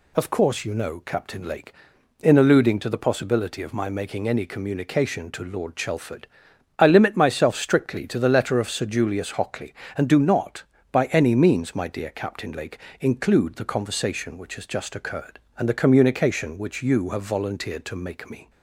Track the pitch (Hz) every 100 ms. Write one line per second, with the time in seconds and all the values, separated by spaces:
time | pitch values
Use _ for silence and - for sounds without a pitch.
0 | _ - - - 170 - 110 107 95 85
1 | - - - 98 85 76 - _ _ _
2 | _ _ 160 147 135 139 117 104 113 107
3 | 127 - 98 117 98 - 85 104 98 98
4 | 98 101 110 117 90 104 98 95 90 147
5 | 135 - 82 - 90 95 80 - - 82
6 | - 82 - _ _ _ _ - 160 180
7 | 214 202 147 - 135 - - 165 - 95
8 | - 123 127 131 - 127 113 - 113 117
9 | 110 101 - - - - 73 - - -
10 | 139 151 143 196 - - _ _ _ 127
11 | 131 160 131 117 175 101 - 95 87 85
12 | 80 - - - 87 78 78 - - -
13 | 135 127 - 196 85 - 113 107 101 -
14 | 107 90 - 87 92 - - 101 - 101
15 | - 87 - - _ - 117 117 139 131
16 | 127 127 143 - 80 87 104 - 123 127
17 | 90 107 101 101 101 98 - 78 - 90
18 | 90 82 - 110 _ _